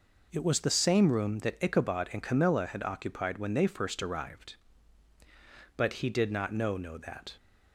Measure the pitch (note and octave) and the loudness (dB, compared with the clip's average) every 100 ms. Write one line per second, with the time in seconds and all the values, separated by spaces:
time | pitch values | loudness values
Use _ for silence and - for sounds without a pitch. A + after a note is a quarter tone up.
0 | _ _ _ D#3+ E3 C#3+ C#3+ - - G3 | _ _ _ -2 0 2 2 2 4 6
1 | F#3 A#2 G#2 G#2+ A2+ - F3+ F3 A#2+ F2+ | 6 6 2 0 -2 -2 2 2 2 -2
2 | F2+ G#2 - B2+ F3 C#3 F2+ G2+ G2 F#2+ | -4 -6 0 2 4 2 -2 -4 -6 -4
3 | - - F#2 F#2+ G#2 A2 F#3+ - F#2+ - | -8 -4 -4 -4 -2 2 0 0 -4 -4
4 | F2+ E2+ C#2 - - - - - - - | -4 -4 -8 -14 -20 -20 -20 -20 -20 -20
5 | _ _ - - - - - - A#2 - | _ _ -20 -20 -20 -20 -20 -2 -2 0
6 | B2+ B2 G#2+ G#2 G2 A2 A2 F#2+ E2+ D#2+ | -2 0 0 0 -2 -2 -2 -2 -6 -10
7 | - - - - _ _ _ | -12 -12 -16 -20 _ _ _